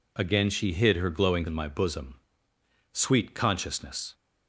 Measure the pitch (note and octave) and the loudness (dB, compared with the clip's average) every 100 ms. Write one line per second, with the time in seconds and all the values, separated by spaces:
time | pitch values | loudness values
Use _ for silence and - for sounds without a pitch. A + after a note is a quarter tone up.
0 | _ - F2+ G2+ G2+ G2+ G#2 E2+ A2+ F2 | _ -6 0 2 2 0 -2 2 4 4
1 | F2+ D#2+ F#2+ F2 E2 D#2+ D2+ D2 F#2 D#2 | 0 2 2 2 0 -4 -6 -2 -2 -2
2 | C2+ - _ _ _ _ _ _ _ - | -10 -18 _ _ _ _ _ _ _ -6
3 | - C3 - - A2+ F#2 - - C#2+ - | 2 2 2 0 0 0 -4 -8 -8 -12
4 | - - _ _ | -12 -16 _ _